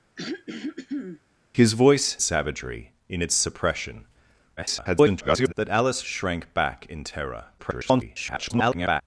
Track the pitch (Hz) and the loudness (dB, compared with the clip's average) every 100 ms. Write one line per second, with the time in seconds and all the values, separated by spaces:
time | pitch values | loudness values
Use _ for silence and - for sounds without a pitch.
0 | _ - 220 359 - - 285 - - 285 | _ -12 -8 -8 -10 -10 -10 -10 -8 -6
1 | 185 175 _ _ _ - 117 113 131 139 | -6 -12 _ _ _ 4 4 8 6 6
2 | - - - 80 73 - 64 57 57 _ | 0 -2 0 0 -2 -6 -10 -12 -14 _
3 | _ 92 85 - 85 - 87 78 - 55 | _ -4 0 0 -2 0 -2 -2 -8 -14
4 | - _ _ _ _ - - - - 90 | -20 _ _ _ _ -10 -8 -6 0 4
5 | 147 92 - 82 127 95 107 107 127 120 | 6 4 0 2 2 0 0 2 2 0
6 | - - 95 85 - - 76 62 - 80 | -6 -4 -2 -2 -4 -2 -2 -2 -14 -12
7 | 67 - 69 57 - _ - - - 131 | -10 -8 -8 -8 -14 _ -8 -6 2 2
8 | 110 - - - - 117 113 87 87 76 | 2 -10 -8 -8 -2 2 2 2 0 0